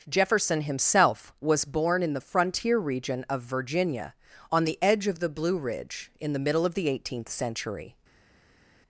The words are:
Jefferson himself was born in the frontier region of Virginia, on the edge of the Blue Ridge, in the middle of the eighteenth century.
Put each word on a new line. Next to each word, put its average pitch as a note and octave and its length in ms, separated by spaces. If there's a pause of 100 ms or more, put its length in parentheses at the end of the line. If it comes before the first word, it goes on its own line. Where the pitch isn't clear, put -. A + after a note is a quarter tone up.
Jefferson F#3+ 520
himself C#3+ 760
was D3+ 240
born D#3+ 380
in D#3+ 120
the C3+ 80
frontier F#3 580
region C3 500
of C3+ 140
Virginia, C3 720 (340)
on E3 140
the D#3+ 180
edge G#3 280
of E3+ 100
the E3+ 100
Blue E3 300
Ridge, G#2 520 (100)
in D3 120
the C#3+ 60
middle D3 260
of E3+ 100
the E3+ 140
eighteenth B2 400
century. A2+ 680 (920)